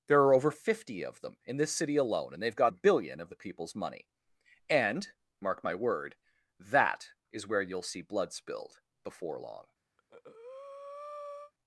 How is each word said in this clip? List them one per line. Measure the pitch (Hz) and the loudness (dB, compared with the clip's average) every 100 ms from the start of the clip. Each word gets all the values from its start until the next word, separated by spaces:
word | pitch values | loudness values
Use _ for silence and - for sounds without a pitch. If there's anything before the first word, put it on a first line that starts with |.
| - | 6
There | 143 | 6
are | 139 | 8
over | 131 147 | 8 6
fifty | 147 - 220 - 95 | 0 -2 -2 -4 -8
of | 64 - | -8 -8
them | - - | -14 -12
in | - 135 | -8 -2
this | 151 | -2
city | - 143 | 0 0
alone, | 147 123 90 64 | 2 2 0 -2
and | 71 | -4
they've | 113 | -4
got | - 120 | 2 2
a | |
billion | 92 196 165 78 71 | 6 4 4 0 -10
of | 87 | -12
the | |
people's | - 101 85 85 | -12 -12 -10 -8
money. | 110 82 - - _ _ _ _ _ - | -6 -6 -8 -20 _ _ _ _ _ 0
And, | 151 107 139 - _ _ _ | 2 2 -2 -6 _ _ _
mark | 95 90 | -4 -2
my | 90 | -4
word, | 90 120 82 71 - _ _ _ _ | -2 0 0 -4 -14 _ _ _ _
that | 98 135 110 - - _ _ | 2 4 4 0 -12 _ _
is | 107 98 | -12 -2
where | 104 | -2
you'll | 92 92 | 0 -6
see | - 92 | -6 -10
blood | 80 101 87 | -4 -4 -4
spilled | - - 67 - _ _ _ | -6 -10 -10 -10 _ _ _
before | 98 - 85 65 | -16 -10 -8 -8
long." | 60 52 - _ _ _ _ - - 453 480 523 554 554 571 571 587 587 571 571 587 _ | -10 -14 -18 _ _ _ _ -20 -20 -20 -18 -18 -18 -16 -16 -16 -14 -14 -14 -16 -20 _